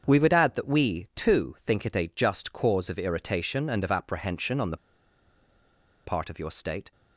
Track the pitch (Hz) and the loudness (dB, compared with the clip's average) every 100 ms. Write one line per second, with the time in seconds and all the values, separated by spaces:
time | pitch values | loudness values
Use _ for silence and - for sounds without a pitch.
0 | - 143 156 175 151 - - 147 131 85 | 6 6 6 6 4 0 0 2 2 -2
1 | 92 - - 170 65 - - 107 113 98 | -6 -2 2 2 2 -8 -2 -2 0 -2
2 | 85 - 110 95 - - 120 95 90 87 | -2 0 0 0 -8 0 2 2 -2 -4
3 | 90 82 - 92 - 139 151 110 92 92 | -2 -2 -2 -4 -2 -4 -2 -2 0 -2
4 | - 87 101 90 - 135 98 80 _ _ | -2 -6 -4 -4 -4 -2 -4 -6 _ _
5 | _ _ _ _ _ _ _ _ _ _ | _ _ _ _ _ _ _ _ _ _
6 | - 85 82 82 78 - - 87 - _ | -6 -6 -6 -10 -8 -6 -6 -8 -12 _
7 | _ | _